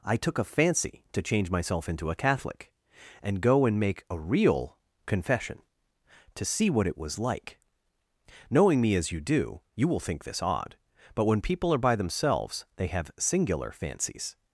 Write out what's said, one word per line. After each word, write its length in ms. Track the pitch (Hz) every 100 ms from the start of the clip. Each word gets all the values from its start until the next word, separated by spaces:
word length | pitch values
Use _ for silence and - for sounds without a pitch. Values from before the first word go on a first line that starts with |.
I 140 | - 113
took 220 | - 139
a 40 |
fancy 600 | 110 - 165 160 - - _
to 100 | -
change 300 | - 107 87
myself 360 | 90 85 85 85
into 220 | 80 80
a 60 |
Catholic, 580 | 82 135 139 - - - _ _ - - -
and 200 | - 98
go 240 | 113 139
and 140 | 127 104
make 240 | 101 92 _
a 100 | 85
real 580 | 78 156 196 67 62 _ _ _ -
Confession 560 | 101 - 123 - - _ _ _ _ _ - -
to 100 | -
see 240 | 101 - 220
what 180 | 120 90
it 100 | -
was 220 | 78 73
like. 400 | 120 104 - - _ _ _ _ _ _ - - -
Knowing 300 | 135 202 139
me 160 | 113
as 160 | 95 82
you 80 | 82
do, 420 | 73 151 62 - _
you 120 | - 156
will 120 | 135
think 240 | - 76
this 200 | - -
odd, 340 | 87 67 50 - _ _ -
but 100 | -
when 160 | 107 107
people 320 | - 180 175
are 100 | 143
by 120 | 123
themselves 720 | 113 87 - 147 98 53 - - -
they 100 | 95
have 240 | 92 78 -
singular 540 | - 180 143 78 58
fancies. 640 | - 73 - - - - - _